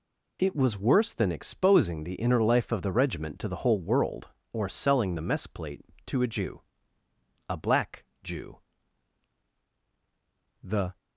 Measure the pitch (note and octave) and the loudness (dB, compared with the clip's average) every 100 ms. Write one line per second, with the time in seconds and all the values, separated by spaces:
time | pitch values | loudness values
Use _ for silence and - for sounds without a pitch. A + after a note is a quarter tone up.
0 | _ _ _ _ F#3+ D3+ B2+ G#2 G#2 F3+ | _ _ _ _ 0 2 0 2 4 4
1 | A3+ - G2 D#2 - - F#3+ G3 F2+ D#2+ | 2 0 0 0 -4 0 4 4 4 -2
2 | D#2 F#2 A#2+ B2 A2 A#2+ - G2+ F#2+ F#2+ | -6 -2 0 2 4 2 0 -2 0 0
3 | C#3 D2+ D2+ - G2+ F2+ B2 G#2 E2+ B2+ | 0 -2 -6 -6 -6 -2 0 0 0 0
4 | E2 G#1+ - _ _ A2+ G2 - C#3 C#3 | 0 -4 -14 _ _ -6 -4 -2 2 2
5 | G2 E2+ E2+ D3+ - - D#2 D2 - - | 2 -2 -2 -4 -6 -8 -8 -10 -16 -20
6 | - B2+ B2 A2 E2+ - _ _ _ _ | -6 -2 -2 -2 -6 -8 _ _ _ _
7 | _ _ _ _ - F2 G#2 C#3 A#2 - | _ _ _ _ -8 -6 0 0 -2 -14
8 | _ _ F2 E2+ G#1 - _ _ _ _ | _ _ -10 -8 -10 -16 _ _ _ _
9 | _ _ _ _ _ _ _ _ _ _ | _ _ _ _ _ _ _ _ _ _
10 | _ _ _ _ _ _ F#2+ G#2 F#2 - | _ _ _ _ _ _ -4 -2 -2 -6
11 | _ | _